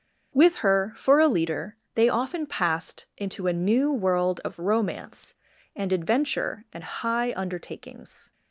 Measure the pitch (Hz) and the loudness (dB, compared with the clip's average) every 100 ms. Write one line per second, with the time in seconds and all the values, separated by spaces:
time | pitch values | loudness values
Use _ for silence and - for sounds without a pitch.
0 | _ _ _ 262 339 - 202 196 196 - | _ _ _ 4 4 6 2 2 0 -2
1 | - 294 311 190 165 151 185 _ _ - | 4 6 6 4 0 -2 -6 _ _ 2
2 | 233 226 254 330 302 - 175 160 - - | 2 2 -2 -4 -6 -2 0 0 -4 -14
3 | - _ 196 - 180 175 185 240 294 269 | -20 _ -6 -2 -2 0 2 2 2 0
4 | 190 180 180 180 175 - 180 220 196 101 | 2 2 2 0 -6 -4 0 2 0 -4
5 | - - - _ _ _ _ - 196 180 | -8 -10 -12 _ _ _ _ -6 -2 -2
6 | 170 254 294 - - 208 - 175 165 - | 0 0 0 -2 -4 -8 -14 -14 -12 -6
7 | 233 233 240 - 190 175 - - - - | -4 -2 -2 -4 -4 -6 -8 -12 -12 -14
8 | - - - _ _ | -10 -10 -12 _ _